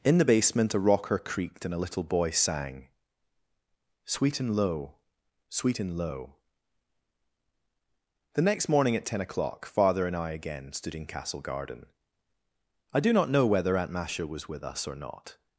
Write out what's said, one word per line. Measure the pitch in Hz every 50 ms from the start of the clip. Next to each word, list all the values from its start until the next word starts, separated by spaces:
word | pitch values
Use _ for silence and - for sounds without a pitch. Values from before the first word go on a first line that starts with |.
| _
In | 135 165
the | 175 160
basement | 127 113 113 110 - - 120 110 104 -
a | 101
rocker | 95 104 101 98 - - 104
creaked | 92 - - - 101 90 82 - - -
and | 90 87
a |
little | 85 90 87 - 95 82
boy | - 92 87 85 82
sang, | 80 - - 87 80 73 71 69 67 67 65 _ _ _ _ _ _ _ _ _ _ _ _ _ _ _ _ _ _ _ _ _ _ _ _
"Sweet | - - - 139 143 139 -
and | 131 117 107
low, | 104 104 92 82 76 71 71 - _ _ _ _ _ _ _ _ _ _ _
sweet | - - - 127 120
and | - 101 92 85
low." | 85 85 80 69 65 64 65 - _ _ _ _ _ _ _ _ _ _ _ _ _ _ _ _ _ _ _ _ _ _ _ _ _ _ _ _ _ _ _ _ _ _ _ _ _ _ _
The | _ 143
next | 165 196 208 185 - -
morning | 151 143 135 123 113
at | 107 -
ten | - 117 101
o'clock | 92 - - 92 78 64 - - -
father | - _ - 101 95 90 95 92
and | 90 87
I | 85 82 82
again | 80 80 78 82 76 67 67 69
stood | 69 - - 82 78
in | 78 78
Castle | - - 71 67 - - 73
Garden. | 69 71 67 69 69 65 62 58 - _ _ _ _ _ _ _ _ _ _ _ _ _ _ _ _ _ _ _ _ _ -
I | 143
do | 147 226
not | 233 208 165 -
know | 135 143 131
whether | 110 101 95 87 92 95
Aunt | 92 90 -
Masha | 85 90 85 80 - - 85
was | 73 78 76 -
with | - 78 69 69
us | 67 67 - -
or | 76 69
not. | 69 71 60 - 50 _ - - _ _ _ _